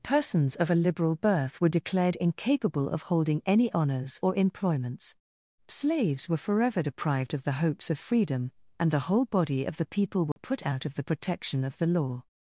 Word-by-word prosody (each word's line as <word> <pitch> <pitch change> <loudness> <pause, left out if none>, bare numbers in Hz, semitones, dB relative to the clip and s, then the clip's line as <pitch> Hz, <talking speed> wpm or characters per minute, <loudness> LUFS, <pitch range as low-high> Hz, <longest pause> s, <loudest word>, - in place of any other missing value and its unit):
Persons 180 - +3
of 175 0 0
a - - +5
liberal 170 -1 +2
birth 160 -7 0
were 170 - +5
declared 180 +2 +1
incapable 175 - 0
of 160 - -4
holding 160 -3 0
any 220 +5 +4
honors 135 -4 -1
or 185 0 +1
employments; 175 -10 -1 0.5
slaves 250 - +1
were 165 - +1
forever 210 - +1
deprived 140 -2 -2
of 135 - -7
the 145 +1 -2
hopes 165 0 0
of 150 - -2
freedom, 135 - 0 0.3
and 165 -1 +3
the 145 -4 0
whole 230 +8 +3
body 150 - 0
of 155 - -6
the 165 - -1
people 195 -4 -1
were 150 - -7
put 270 -9 -4
out 135 -2 -2
of 145 - -6
the 145 - -4
protection 155 -3 -2
of 135 0 -6
the 165 - 0
law. 130 -8 -1
165 Hz, 190 wpm, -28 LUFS, 140-190 Hz, 0.5 s, a